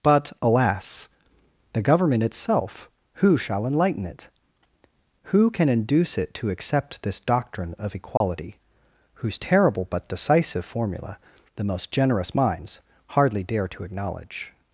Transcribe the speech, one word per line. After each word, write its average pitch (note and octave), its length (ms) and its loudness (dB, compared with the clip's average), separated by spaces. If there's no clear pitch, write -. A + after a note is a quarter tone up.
But, C#3+ 380 4
alas! A2+ 680 0
the A2+ 80 0
government C#3+ 420 2
itself, - 680 -2
who F#3+ 220 4
shall G#2+ 300 -2
enlighten D3 380 0
it? - 240 -12
Who A3 260 4
can E3 180 2
induce C3 480 0
it F#2 180 -4
to G#2+ 140 -2
accept - 520 -4
this - 180 -4
doctrine A#2 580 -2
of G#2 160 -6
equality, F2+ 640 -4
whose - 220 -4
terrible D3 520 2
but - 180 -4
decisive D3 580 0
formula F#2+ 520 -4
the G#2+ 80 -4
most G2 280 -4
generous B2+ 420 0
minds G2+ 460 -2
hardly A2 360 2
dare G2+ 240 -2
to - 160 -12
acknowledge? F#2 680 -10